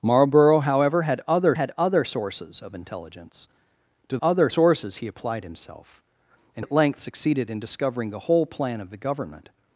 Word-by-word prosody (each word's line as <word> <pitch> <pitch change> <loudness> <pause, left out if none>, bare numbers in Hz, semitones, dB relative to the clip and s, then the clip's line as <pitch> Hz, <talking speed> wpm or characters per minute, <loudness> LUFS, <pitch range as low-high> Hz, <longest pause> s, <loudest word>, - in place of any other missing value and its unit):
Marlborough, 145 +6 +6
however, 145 +4 +2
had 135 -5 -2
other 175 +2 +3
had 135 -4 -3
other 180 +2 +2
sources 100 -2 -8
of - - -16
intelligence. 85 -2 -15 0.6
To 130 - -4
other 175 +2 +3
sources 165 - +2
he 115 - -9
applied 115 +1 -8
himself; 85 -2 -17 0.5
and - - -9
at - - -11
length 150 -2 +2
succeeded 125 0 -3
in 110 -1 -7
discovering 120 0 -5
the 105 - -13
whole 170 -2 +3
plan 125 -6 -6
of 95 -3 -14
the 105 - -16
government. 110 - -8
130 Hz, 165 wpm, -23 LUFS, 105-150 Hz, 0.6 s, Marlborough